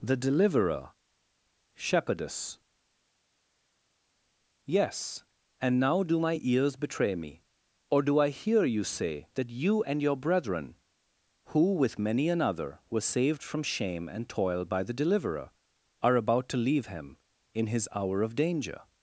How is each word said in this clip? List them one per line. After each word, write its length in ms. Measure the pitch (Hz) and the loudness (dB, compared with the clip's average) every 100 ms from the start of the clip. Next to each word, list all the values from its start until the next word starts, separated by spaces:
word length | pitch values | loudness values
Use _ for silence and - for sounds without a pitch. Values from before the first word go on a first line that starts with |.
"The 140 | 110 131 | 0 0
Deliverer, 760 | 131 147 202 143 90 71 65 _ _ _ _ _ _ _ _ | 2 4 4 4 2 0 -6 _ _ _ _ _ _ _ _
Shepherdess." 800 | - - 180 - 87 76 - - - _ _ _ _ _ _ _ _ _ _ _ _ _ _ _ _ _ _ _ _ - | -10 0 0 0 -4 -4 -8 -10 -14 _ _ _ _ _ _ _ _ _ _ _ _ _ _ _ _ _ _ _ _ 0
"Yes. 560 | 185 175 - - - _ _ _ _ | 2 2 -2 -10 -12 _ _ _ _
And 200 | 127 127 | 0 2
now 240 | 131 175 | 2 2
do 160 | 175 165 | 2 0
my 200 | 160 165 | 0 -2
ears 320 | 127 123 139 | 2 2 2
betray 400 | 131 143 - 113 | -2 -8 0 0
me, 260 | 90 78 71 _ _ _ _ _ | 0 -6 -12 _ _ _ _ _
or 140 | 143 | 2
do 160 | 139 143 | 4 2
I 100 | 147 | 2
hear 340 | 139 214 226 | 0 0 2
you 200 | 156 107 | 4 0
say 440 | 98 - 90 73 - | -2 -2 -4 -4 -6
that 160 | - 123 | -4 -4
you 340 | 117 170 214 | -2 0 2
and 180 | - 147 | 0 0
your 120 | 143 | 0
brethren, 600 | 139 147 180 127 87 67 - _ _ _ _ _ _ | 0 0 0 0 -4 -4 -16 _ _ _ _ _ _
who 280 | - 151 185 | -2 2 4
with 240 | 185 127 - | 4 0 0
many 320 | 104 117 156 | 0 0 2
another 520 | 170 127 85 73 73 _ | 2 0 0 -6 -8 _
were 180 | 113 - | -4 -2
saved 320 | 127 135 156 | 0 0 0
from 220 | - 151 | -6 -4
shame 440 | 147 - 90 87 82 | -4 -2 -4 -4 -6
and 220 | 98 120 | -8 -6
toil 360 | - 92 90 | -2 0 0
by 180 | 90 95 | 0 -2
the 100 | 95 | -2
Deliverer, 560 | 120 156 202 113 76 69 _ _ _ _ _ | -2 0 0 -2 -6 -8 _ _ _ _ _
are 120 | 120 | 2
about 320 | 123 110 120 127 | 4 4 2 2
to 80 | 127 | -2
leave 280 | 117 147 | 2 0
him 320 | 110 90 71 67 _ _ _ | -2 -10 -12 -16 _ _ _
in 120 | 110 110 | -4 0
his 220 | 117 104 | -2 -2
hour 260 | 104 98 98 | -4 -2 0
of 140 | 110 | 0
danger?" 480 | 117 165 170 101 - - _ | 0 0 0 -4 -10 -16 _